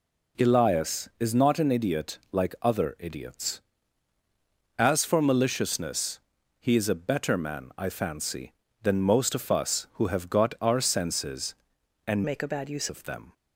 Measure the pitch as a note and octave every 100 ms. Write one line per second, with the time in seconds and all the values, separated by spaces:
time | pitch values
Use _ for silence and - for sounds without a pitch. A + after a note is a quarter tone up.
0 | _ _ _ - B2 B2 A#2 E2 D#2 -
1 | - _ A#2 A#2+ C#3 D3 D3+ B2 G#2+ D#2
2 | - - _ F#2+ F#2 - A#2 G#2+ D#2 -
3 | E2+ D#2 B1 - - - _ _ _ _
4 | _ _ _ _ _ _ _ - A#2+ D3+
5 | - E3+ D3 B2+ C3 - G2+ - D#2+ B1+
6 | - - _ _ _ _ - A#2 G#2 F2+
7 | E2+ C#3+ - G2 D#2 D2 B1+ - F#2+ -
8 | F#2+ D2+ - C#2 B1+ _ _ _ G#2+ G2
9 | F#2+ A#2 B2+ C3 - F2+ C#2 - - -
10 | G#2 F#2 F2 G#2 A2+ - A2+ B2 C3 G#2
11 | F2 - D2+ C2 - - _ _ _ _
12 | - G#2 G2 C#3 C#3+ D3 C#3 D3 - D3
13 | - B2 A2 _ _